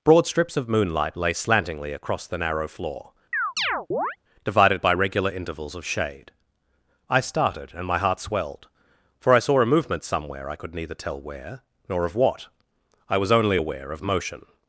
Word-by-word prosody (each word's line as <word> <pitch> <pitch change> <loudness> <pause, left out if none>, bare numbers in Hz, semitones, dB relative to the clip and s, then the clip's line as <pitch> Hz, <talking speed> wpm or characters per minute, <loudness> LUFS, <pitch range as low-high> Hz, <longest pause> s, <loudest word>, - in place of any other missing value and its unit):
Broad 165 +2 +8
strips 170 -1 0
of 135 -5 -1
moonlight 85 -9 +1
lay 85 0 +1
slantingly 75 -3 0
across - - -5
the 90 - -6
narrow 80 -2 -1
floor, - - -9 1.3
divided 100 -3 +5
by 90 - +5
regular 95 +1 +1
intervals 80 -5 -8
of - - -11
shade. 70 -1 -4 0.7
I - - +4
started, - - -1
and 90 +1 -8
my 90 -1 +1
heart 95 +2 +1
swelled; - - -5 0.5
for 125 - +6
I 120 - +5
saw 140 -2 +5
a - - +4
movement 155 +2 +2
somewhere 70 -2 -5
I - - -5
could 80 - -12
neither 80 -1 -7
tell 70 - -7
where, 70 -2 -12 0.3
nor 90 -2 -1
of 85 - -5
what: - - +2 0.6
I 95 - +3
was 100 +2 -1
only 110 -4 +6
aware 75 -4 -3
of 80 -1 -8
motion. - - -3
90 Hz, 170 wpm, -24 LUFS, 75-105 Hz, 1.3 s, Broad